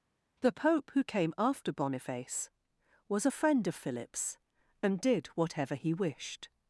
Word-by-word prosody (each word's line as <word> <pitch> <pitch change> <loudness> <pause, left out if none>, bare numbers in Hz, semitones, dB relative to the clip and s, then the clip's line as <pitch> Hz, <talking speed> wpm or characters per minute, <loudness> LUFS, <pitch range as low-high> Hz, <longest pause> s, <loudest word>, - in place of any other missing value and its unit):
The 250 -2 +5
Pope 310 +1 +2
who 275 - +5
came 170 -10 0
after 235 -4 +1
Boniface 130 -3 -3 0.6
was 205 +5 +1
a - - +7
friend 270 - +3
of 170 - 0
Philip's, 120 -6 -4 0.5
and 195 -3 +2
did 255 +1 +3
whatever 160 -4 -1
he 160 +4 0
wished. 165 -7 -4
180 Hz, 145 wpm, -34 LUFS, -, 0.6 s, a